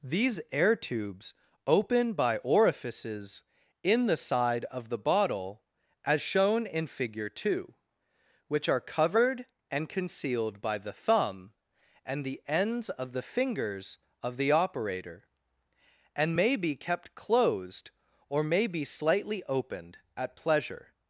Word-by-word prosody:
These 205 - +1
air 225 - +5
tubes 105 - -5 0.3
open 240 +2 +4
by 120 - +2
orifices 115 - +1 0.4
in 230 +6 +4
the 165 - +3
side 120 -3 +1
of 125 -3 -9
the 120 - -2
bottle, 105 - +1 0.4
as 150 0 +3
shown 210 +4 +3
in 160 -5 -3
Figure 110 -6 -5
two, 105 - -3 0.7
which 150 0 0
are 125 - +3
covered 235 - +2 0.2
and 145 +3 -2
concealed 125 - -2
by 105 0 -2
the 105 0 -9
thumb 105 - +1 0.5
and 140 +2 -5
the 135 - -6
ends 215 +10 0
of 130 -1 -7
the 130 - -3
fingers 125 - -3 0.2
of 125 0 -5
the 140 +1 +2
operator, 105 - 0 0.9
and 160 +3 +1
may 230 +10 +4
be 165 - -1
kept 175 +6 -5
closed 150 - +1 0.4
or 145 +2 +2
may 170 +9 +3
be 170 -8 -4
slightly 190 +7 +1
opened 120 -10 -5 0.2
at 130 - -5
pleasure. 155 -4 -1
145 Hz, 130 wpm, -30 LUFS, -, 0.9 s, air